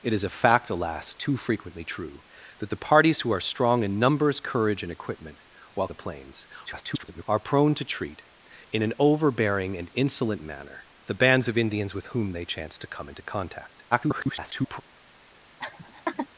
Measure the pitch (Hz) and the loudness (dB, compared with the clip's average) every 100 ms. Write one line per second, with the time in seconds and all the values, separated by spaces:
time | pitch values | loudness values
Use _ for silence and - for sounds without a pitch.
0 | 117 107 95 - 123 120 - 90 85 78 | 0 0 0 4 6 6 4 -4 -2 -4
1 | - - - 135 - 107 90 85 80 - | -8 -6 -2 -2 0 -4 -4 -12 -10 -8
2 | 80 71 - - - - 104 104 - 151 | -10 -12 -20 -20 -20 -12 -8 -8 6 8
3 | 160 151 120 95 - - 120 123 104 98 | 8 4 0 0 0 2 4 4 2 4
4 | 123 147 147 135 - 123 107 101 87 80 | 4 4 2 0 -2 0 2 0 -6 -8
5 | - - 78 73 - - - - 95 - | -8 -10 -12 -18 -20 -20 -10 -6 -6 -6
6 | 98 73 67 - - - - - - - | -10 -10 -12 -14 -14 -16 -14 -12 -8 -8
7 | - 82 85 107 - 139 147 147 131 - | -8 -12 -2 -2 2 4 4 2 -4 -6
8 | 71 76 - - - - - 110 110 - | -6 -10 -20 -20 -20 -20 -4 0 0 4
9 | 147 151 156 120 107 98 95 95 87 - | 4 6 2 2 0 0 -2 -6 -4 0
10 | 139 - 117 98 78 69 71 - - - | 0 0 -2 -2 -8 -12 -14 -18 -20 -20
11 | - 98 127 131 123 113 113 107 98 98 | -8 4 6 6 4 2 2 0 -2 -4
12 | - 123 101 87 85 - 78 - - - | -4 -2 -2 -4 -6 -8 -8 -10 -12 -10
13 | 71 69 - 104 90 - - - - 120 | -12 -12 -8 -6 -6 -10 -16 -20 0 2
14 | 151 - - - - - 131 - - - | 2 0 -2 -4 -10 -4 -4 -6 -16 -20
15 | - - - - - - - - - - | -20 -20 -20 -20 -20 -14 -14 -14 -20 -8
16 | - - - | -8 -6 -8